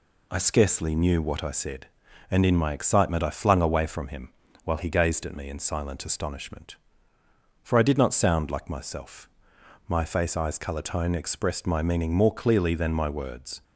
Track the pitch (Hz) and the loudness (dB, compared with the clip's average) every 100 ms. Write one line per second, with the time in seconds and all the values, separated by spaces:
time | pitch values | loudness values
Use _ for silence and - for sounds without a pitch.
0 | _ _ _ 92 - 117 101 - 82 78 | _ _ _ -2 2 4 4 2 -2 2
1 | 87 85 76 73 76 69 76 65 - _ | 2 2 0 -4 -6 -8 -8 -10 -14 _
2 | _ - - 95 92 87 78 73 - 104 | _ -20 -2 2 4 4 2 -2 0 2
3 | 76 82 78 - 104 95 82 80 78 - | 2 0 -2 0 2 4 4 2 -2 -6
4 | 67 71 64 _ _ - - 80 90 87 | -8 -12 -14 _ _ -12 -6 -4 0 2
5 | 85 80 85 73 71 71 - 76 71 67 | 2 0 -8 -10 -10 -10 -6 -6 -6 -10
6 | 80 - 76 69 - - - - _ _ | -10 -8 -8 -8 -12 -16 -18 -20 _ _
7 | _ _ _ _ _ _ - 120 117 135 | _ _ _ _ _ _ 2 4 4 4
8 | 120 - 101 80 76 71 - 73 - 73 | 2 4 2 2 0 -6 -6 -8 -8 -12
9 | 65 - - _ _ _ - - - 82 | -12 -20 -20 _ _ _ -20 -20 -2 -2
10 | 80 90 85 85 80 - - 78 - 87 | 0 0 0 0 -2 -4 -6 -6 -4 -2
11 | 85 85 - - 92 - - 80 82 85 | 0 -2 -4 -2 -2 -2 -2 0 0 0
12 | 82 87 107 - 120 110 85 82 82 80 | 0 4 2 2 2 4 2 0 0 0
13 | 76 73 67 62 64 - _ | -2 -4 -8 -10 -14 -18 _